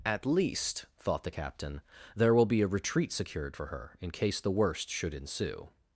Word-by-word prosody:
"At 110 +2 0
least," 170 +8 +1
thought - - -2
the - - -5
Captain, 70 0 -8 0.3
"there 115 +2 +6
will 120 0 +9
be 110 0 +3
a 105 - +5
retreat 100 +1 0
secured 70 -2 -4
for - - -7
her - - -11
in 90 -2 -7
case 100 +4 0
the 100 - 0
worst 95 -5 +1
should 80 -4 -3
ensue." 70 0 -5
100 Hz, 190 wpm, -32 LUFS, 80-110 Hz, 0.3 s, will